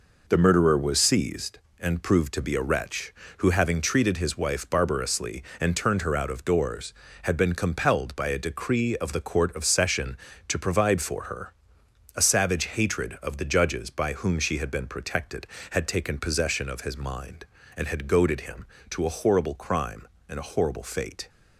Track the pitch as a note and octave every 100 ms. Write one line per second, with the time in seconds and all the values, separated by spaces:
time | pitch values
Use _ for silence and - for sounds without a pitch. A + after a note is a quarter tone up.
0 | _ _ _ E2+ F2+ F2 E2 D2 C#2+ C#2
1 | - A2+ C2+ - - - _ _ F2 E2+
2 | - F#2 D2 - C2 C#2 C2 C#2+ A1 -
3 | - - - - F#2+ F2+ E2+ E2 - C3
4 | G#2+ E2+ D#2+ D#2+ D#2 D2 - F2 F2 C#2+
5 | B1 - A#1 B1+ - - E2+ E2+ A2+ G2+
6 | D#2+ C#2+ C2+ C2 - F2 C2+ A#1+ - -
7 | - - - E2 F#2 E2+ F2+ E2 D3 F#2
8 | C2 - D2 C#2 D#2+ - - A#2+ A#2+ -
9 | E2 E2 - F2 E2+ E2 - - F2+ -
10 | C2 C2 - - - - G2 F2+ G#2+ F#2
11 | - G1+ - A#1 - _ _ _ _ _
12 | - - - G#2 F#2+ F2+ - - A2 -
13 | A#1+ - D2 C#2+ D2 F2 E2+ C2 - -
14 | D2+ C#2+ F#2+ E2 - D2 C#2+ C#2+ B1+ C2+
15 | - - - - - - - - D#2+ F#2+
16 | - C#2+ F2 D#2 D#2 - C2+ B1+ - D2
17 | C2+ B1+ C2 A#1+ - _ - - D2 D2+
18 | C#2 F2+ F2 D2 - - - - - -
19 | E2 - A2+ F#2+ D2+ C#2 - F2+ B1+ G#1+
20 | - _ - D2 C#2+ - D#2 C2 - -
21 | G#1+ - - _ _